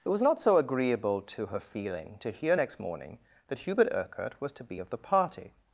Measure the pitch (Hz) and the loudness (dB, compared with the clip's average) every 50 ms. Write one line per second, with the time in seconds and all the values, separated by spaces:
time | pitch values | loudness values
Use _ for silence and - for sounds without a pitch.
0 | _ - 196 208 247 285 320 320 - 233 196 165 139 127 131 127 127 127 120 104 | _ 0 0 4 4 4 4 6 6 6 8 8 6 4 0 2 2 2 2 2
1 | 107 104 101 98 98 - - - 107 98 104 98 - - - 107 101 101 90 82 | 2 0 0 0 -4 -8 -8 -8 -6 -4 -6 -8 -8 -6 -8 -6 -6 -6 -6 -6
2 | 78 85 107 101 - 120 95 - 156 156 175 165 135 - - - 104 90 85 73 | -10 -12 -16 -8 -8 -8 -8 -4 0 2 2 2 2 -2 -4 -8 -6 -6 -6 -8
3 | 67 76 107 - _ _ _ _ _ _ 135 - - 175 196 240 220 - - 95 | -10 -14 -16 -18 _ _ _ _ _ _ -10 -6 -4 -4 2 2 2 2 2 -4
4 | - - - - 98 - - - 139 139 - - 127 117 95 90 90 - 127 - | -4 -6 -8 -8 -8 -8 -8 -8 -10 -10 -10 -12 -14 -12 -10 -10 -8 -8 -10 -10
5 | - - 196 190 185 - - - 95 - _ _ _ _ | -2 2 2 2 2 2 -6 -14 -16 -18 _ _ _ _